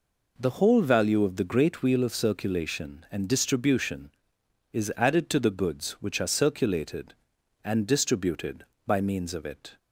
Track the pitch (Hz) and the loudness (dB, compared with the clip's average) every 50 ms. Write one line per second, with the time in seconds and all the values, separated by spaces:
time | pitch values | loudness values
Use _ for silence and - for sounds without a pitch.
0 | _ _ _ _ _ _ _ - 120 127 - - 190 214 247 240 180 127 123 113 | _ _ _ _ _ _ _ -4 -4 -2 0 2 4 4 6 4 4 4 4 4
1 | 107 107 107 107 104 95 92 95 98 90 101 123 147 170 - - - 131 127 127 | 6 4 4 4 2 0 0 -2 -4 0 2 2 2 2 0 0 0 2 2 2
2 | 123 117 - - - 110 104 - - 101 92 87 80 - - - 82 71 71 76 | 0 -2 -2 0 0 0 0 0 -2 -2 -2 -2 -2 -4 -6 -8 -10 -12 -12 -16
3 | - - - 101 98 92 131 135 - - 139 123 120 143 135 117 - - 78 69 | -16 -8 -6 -6 0 0 0 0 0 0 -2 0 2 2 2 2 0 -4 -6 -10
4 | 69 - _ _ _ _ _ _ _ _ _ _ _ _ - 120 104 104 - - | -12 -18 _ _ _ _ _ _ _ _ _ _ _ _ -6 -4 -4 -4 -2 2
5 | 117 135 151 170 160 _ - 147 120 110 98 95 98 85 76 71 - - - _ | 2 4 4 2 0 _ 0 2 2 2 0 2 -2 -2 -2 -4 -10 -12 -10 _
6 | - 101 - - 95 85 - - 143 151 147 - 135 107 90 80 76 - - 78 | -8 -6 -4 -4 -4 -2 0 2 2 0 2 0 0 0 0 -2 -4 -6 -8 -10
7 | - - - _ _ _ _ _ _ _ _ _ _ 107 110 113 104 101 139 143 | -12 -12 -20 _ _ _ _ _ _ _ _ _ _ -2 0 0 2 2 0 0
8 | - - 131 92 92 90 80 - - 76 67 - - _ _ _ _ - 104 98 | 2 0 0 0 0 -2 -2 -2 -8 -10 -10 -10 -20 _ _ _ _ 0 0 0
9 | 98 98 98 95 87 85 90 82 76 76 69 _ - - - _ _ _ | 2 0 -2 -2 -4 -6 -8 -8 -8 -10 -12 _ -18 -20 -20 _ _ _